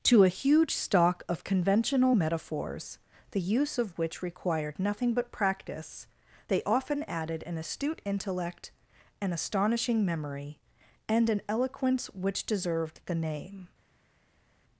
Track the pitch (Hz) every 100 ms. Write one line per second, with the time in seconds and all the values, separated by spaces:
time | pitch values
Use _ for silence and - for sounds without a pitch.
0 | - 233 185 - 269 302 320 - - 190
1 | 170 180 - 170 - 190 175 208 226 269
2 | 254 233 160 160 - 147 147 143 - -
3 | _ - - 202 175 226 294 - 220 170
4 | 165 - 180 - 180 160 151 147 196 208
5 | 247 233 240 - 196 190 - - - -
6 | - _ _ - - 190 - 247 - 294
7 | - 170 160 160 - 165 170 - 285 320
8 | 202 196 202 180 175 - - _ _ _
9 | - _ 190 170 - 196 208 233 - 226
10 | 190 165 147 139 143 - _ _ _ _
11 | - 226 226 208 - 220 262 - 254 254
12 | - 190 190 190 - 202 175 165 160 -
13 | - 165 160 151 156 196 180 _ _ _
14 | _ _ _ _ _ _ _